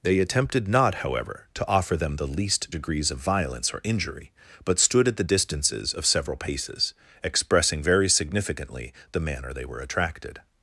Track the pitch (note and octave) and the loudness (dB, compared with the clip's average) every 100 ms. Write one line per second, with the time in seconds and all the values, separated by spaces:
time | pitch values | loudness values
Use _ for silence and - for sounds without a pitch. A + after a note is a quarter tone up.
0 | F2+ F#2+ F#2 B2 C3 C3 G2 B2 B2 - | 4 2 4 2 2 0 2 4 4 2
1 | C#2 B1+ - - - - - G2 F#2 E2+ | -2 -2 -4 -12 -14 -6 2 2 2 0
2 | D#2 C#2+ C#2+ C#2+ G2+ - - E2 D2 D2+ | 0 -2 -4 -2 -2 -2 -2 -6 -4 -2
3 | D2 C2 F#2 F#2+ C#2 B1 - - G#2+ A2 | -2 -2 0 0 0 -2 -4 -4 -2 -2
4 | D#2+ - C#2+ _ - - - F2+ - B2 | -2 -8 -16 _ -20 -8 0 4 6 6
5 | B2 A2 F2 G2 - D2+ C#2+ G#1 - - | 4 2 2 2 2 0 -2 -2 -6 -2
6 | - - D2+ - - C#2 - - - _ | 0 0 -2 -6 -6 -6 -6 -4 -6 _
7 | _ - F2+ - - F2 - D#2 D2 F#2+ | _ -8 -4 -2 4 4 4 0 4 4
8 | F#2+ - D2 G2+ - D#2 D2+ B1 A#1+ - | 6 2 2 -2 -2 -6 -8 -10 -12 -14
9 | - F#2 D#2+ C2 B1+ C2 B1+ B1 C2+ - | -6 -4 -2 -4 -6 -10 -8 -10 -6 -2
10 | E2+ - - - _ _ | -2 -4 -14 -16 _ _